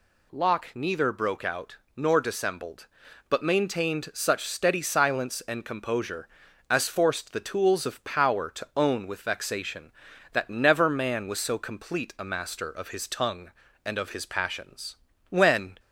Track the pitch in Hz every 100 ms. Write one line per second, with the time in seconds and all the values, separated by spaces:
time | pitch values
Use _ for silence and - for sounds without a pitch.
0 | _ _ _ 135 180 175 - 120 160 180
1 | 135 107 107 98 95 87 - - _ -
2 | 156 160 127 - 104 90 87 - - _
3 | - - _ 143 156 190 202 170 165 156
4 | - - - 135 - - 175 175 151 156
5 | 139 131 127 - - 117 - 113 101 117
6 | 113 82 - - - _ _ 131 - -
7 | 165 151 - - - 196 190 185 135 -
8 | - 151 139 104 80 - - - 147 123
9 | 95 98 - 101 - 101 95 90 78 -
10 | - - - 120 - 110 143 156 160 139
11 | 131 117 98 101 - 113 - 104 - 175
12 | 117 - 95 92 87 - 82 - 92 98
13 | - - 120 90 87 _ _ _ - 104
14 | 98 92 - - 92 - - - - -
15 | _ _ _ 180 185 113 95 98 _